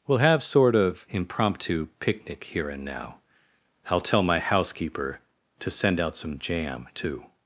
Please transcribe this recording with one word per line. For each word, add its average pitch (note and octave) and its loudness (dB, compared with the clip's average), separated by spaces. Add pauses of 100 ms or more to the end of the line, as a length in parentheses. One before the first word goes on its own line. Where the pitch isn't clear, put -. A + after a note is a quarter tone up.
We'll C3+ 2
have D3+ 6
sort C3 6
of F#2+ 2
impromptu F2+ -2 (120)
picnic - -4
here D#2 -4
and C#2+ -10
now, C2+ -12 (720)
I'll F2+ 2
tell G#2 2
my E2+ 2
housekeeper D#2+ -2 (400)
to - -8
send F#2 0
out D#2+ -2
some D2 -8
jam C#2 -6
too." - -8 (140)